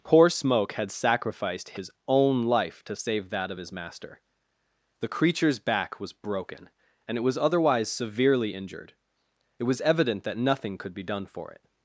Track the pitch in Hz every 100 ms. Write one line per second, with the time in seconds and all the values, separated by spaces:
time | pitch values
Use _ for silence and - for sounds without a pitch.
0 | - 160 170 - 135 120 101 - 101 -
1 | 120 117 117 - 98 92 - - 92 _
2 | - 135 139 131 117 120 87 - - 104
3 | - 107 95 101 92 92 87 92 85 -
4 | 82 - _ _ _ _ _ _ _ _
5 | - - 160 - 160 123 - 107 87 -
6 | 95 - 104 98 - - - _ _ _
7 | - 117 123 123 151 170 156 123 110 -
8 | 117 104 131 131 110 95 95 85 80 _
9 | _ _ _ _ _ _ 120 127 156 160
10 | 135 101 107 104 131 135 107 95 101 92
11 | 92 101 95 - 80 - _ _